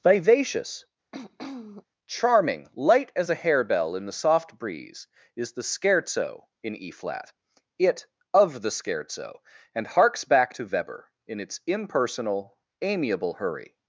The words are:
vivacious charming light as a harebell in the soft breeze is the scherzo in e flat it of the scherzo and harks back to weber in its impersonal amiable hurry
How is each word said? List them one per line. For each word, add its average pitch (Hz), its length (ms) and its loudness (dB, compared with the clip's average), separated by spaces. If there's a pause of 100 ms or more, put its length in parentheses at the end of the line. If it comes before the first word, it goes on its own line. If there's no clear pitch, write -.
vivacious 208 800 4 (1200)
charming 165 640 2
light 220 440 4
as 170 120 -2
a 170 60 0
harebell 104 640 0
in 95 100 -6
the 101 60 -8
soft 160 480 0
breeze 80 480 -12 (280)
is 117 180 -6
the - 80 -8
scherzo 156 800 -2 (180)
in 107 140 -8
e 92 160 -12
flat - 400 -10 (480)
it 180 260 2 (260)
of 165 300 4
the 107 80 -2
scherzo 76 640 -8 (420)
and 113 100 -4
harks 233 380 4
back 127 320 2
to 120 120 -8
weber 92 460 -6 (180)
in 107 120 -8
its - 280 -10
impersonal 120 920 -4 (240)
amiable 117 520 -2
hurry 80 420 -8 (120)